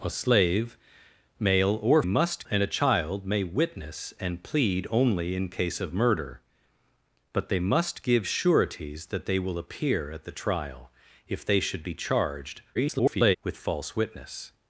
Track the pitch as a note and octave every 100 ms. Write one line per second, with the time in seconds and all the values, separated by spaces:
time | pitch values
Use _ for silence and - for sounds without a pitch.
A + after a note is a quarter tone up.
0 | F2+ - - A#2 F2+ F#2+ A#2 - _ -
1 | - _ _ _ G2+ F#2+ F#2+ G#2+ A2 D#3
2 | G2 A2 E3+ - - G2+ G2 - C#3+ G2
3 | D#2 G2 F#2+ G#2 F2+ G2 E3 - D2+ -
4 | - - F2+ F2 - D#3 A2+ F#2 F#2+ A2
5 | C3 F#2 E2+ F#2 F#2 - F2 - E2+ F2+
6 | A#2+ F2+ C2+ C2 _ _ _ _ _ _
7 | _ _ _ G2+ - F#2+ F2+ C#3+ E3+ -
8 | - A#2+ G2+ - F3+ D3+ F2 - D2 D2+
9 | - F#2+ - F#2+ F#2 E2+ D#2+ - D3 F#2+
10 | D2 D#2 - - - F2 D2 C2+ C2 _
11 | _ - _ G2 - G2+ - F2+ D#2+ E2
12 | - C3 D#2+ C#2+ C#2 - _ - C#3+ -
13 | A#2 G2 G#2+ F#2 F#2+ - - D#2 - A2
14 | A2 - C#2 - - _